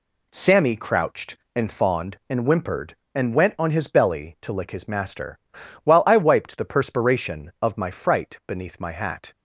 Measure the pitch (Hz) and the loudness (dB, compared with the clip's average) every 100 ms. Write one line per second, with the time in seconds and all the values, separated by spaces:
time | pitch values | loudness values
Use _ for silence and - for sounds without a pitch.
0 | _ _ _ - - 196 139 107 - 95 | _ _ _ 0 4 4 4 -2 -2 -2
1 | 80 - - - _ 120 110 - 101 85 | -2 -6 -14 -14 _ -4 -4 0 0 0
2 | 85 - _ 127 120 165 - 76 76 - | -6 -12 _ -2 0 0 0 -8 -8 -18
3 | _ 139 123 120 196 - 165 156 139 151 | _ -4 0 2 2 2 0 0 2 4
4 | 107 78 78 - - 95 87 95 - 104 | 4 0 -10 -14 -8 -6 -6 -10 -6 -6
5 | 95 - 69 69 _ - - - - 165 | -6 -8 -12 -12 _ -20 -20 -4 4 6
6 | - 226 156 127 - - 107 143 139 123 | 6 4 6 2 0 -10 -2 -2 0 0
7 | 120 127 - 78 78 _ 117 110 90 - | 2 0 -2 -10 -14 _ -4 -2 -6 -4
8 | - 123 76 - - 92 92 - 85 80 | 0 0 -2 -16 -10 -10 -10 -10 -10 -6
9 | 101 80 - _ | -8 -8 -14 _